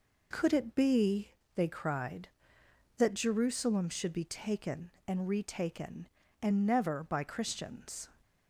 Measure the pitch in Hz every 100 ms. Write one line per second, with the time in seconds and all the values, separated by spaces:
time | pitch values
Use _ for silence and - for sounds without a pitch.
0 | _ _ _ - 320 294 233 - 269 247
1 | 202 202 202 _ _ - 170 - 160 139
2 | 127 180 180 _ _ _ _ _ _ -
3 | 233 202 226 214 247 - 247 202 175 -
4 | 180 170 165 - 208 208 - 147 175 _
5 | - 185 185 208 202 - 170 - - -
6 | 170 _ _ _ 208 202 202 247 175 143
7 | 160 147 147 - 226 - - - - -
8 | - _ _ _